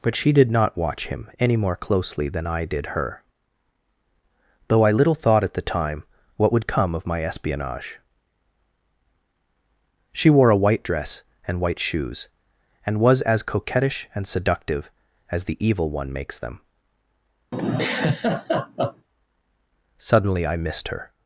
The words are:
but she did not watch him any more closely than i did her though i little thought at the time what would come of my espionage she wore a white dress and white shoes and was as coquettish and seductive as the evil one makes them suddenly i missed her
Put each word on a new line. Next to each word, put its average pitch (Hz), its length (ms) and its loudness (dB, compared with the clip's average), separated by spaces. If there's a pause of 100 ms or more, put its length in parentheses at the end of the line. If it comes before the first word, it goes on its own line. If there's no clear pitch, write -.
but 117 140 -2
she - 160 2
did 139 180 6
not 113 280 2
watch 82 300 -4
him 67 220 -10 (100)
any 120 160 2
more 101 200 0
closely 90 520 -2
than 82 200 -6
i 82 180 -4
did 73 220 -6
her - 340 -6 (1500)
though 113 160 4
i 107 80 6
little 143 220 4
thought 110 300 4
at 92 100 -4
the - 80 -4
time 78 420 -4 (340)
what 107 160 4
would 117 140 0
come 90 280 0
of 82 120 -6
my 85 160 -2
espionage 71 760 -6 (2250)
she - 180 4
wore 131 200 8
a 101 60 6
white 101 280 2
dress - 380 -6 (220)
and 90 140 -4
white 87 220 -2
shoes 65 480 -6 (580)
and 104 140 -2
was 127 220 6
as 110 200 0
coquettish - 720 -4
and 95 120 -6
seductive 87 640 -2 (420)
as 90 140 -4
the - 200 -6
evil 92 260 0
one 69 220 -6
makes 67 260 -8
them 58 220 -12 (3250)
suddenly 95 480 2
i 80 100 -2
missed 82 320 -6
her - 240 -10 (140)